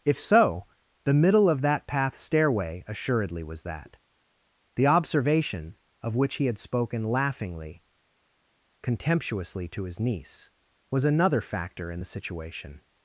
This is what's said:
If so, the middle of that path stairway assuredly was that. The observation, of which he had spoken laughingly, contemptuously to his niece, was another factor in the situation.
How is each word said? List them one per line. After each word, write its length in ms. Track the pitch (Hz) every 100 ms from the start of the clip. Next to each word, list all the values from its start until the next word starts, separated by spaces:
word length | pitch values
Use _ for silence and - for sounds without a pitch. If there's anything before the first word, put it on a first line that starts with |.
If 140 | - 139
so, 460 | - 220 165 87 - _ _ _
the 100 | -
middle 360 | 143 170 214 196
of 120 | 143
that 240 | 143 147
path 320 | - 143 135 -
stairway 680 | - 156 156 110 85 87 -
assuredly 560 | 107 - 120 98 85
was 200 | 78 80
that. 340 | 87 78 - - _ _ _ _ _ _ _
The 120 | - 135
observation, 880 | 165 160 151 131 160 156 87 80 - _ _
of 140 | 117
which 200 | 113 139
he 120 | - 135
had 100 | 107
spoken 460 | - 123 120 117
laughingly, 800 | 110 123 139 131 98 85 78 - _ _ _ _ _ _ _ _ _ _
contemptuously 840 | - 117 156 165 - 104 87 95 87
to 160 | -
his 140 | 92 85
niece, 520 | 120 95 - - - _ _ _ _
was 140 | 135
another 360 | 143 151 180 131
factor 500 | - 98 85 - 85
in 100 | 87
the 60 |
situation. 760 | 90 98 - 85 80 - 71 71 _ _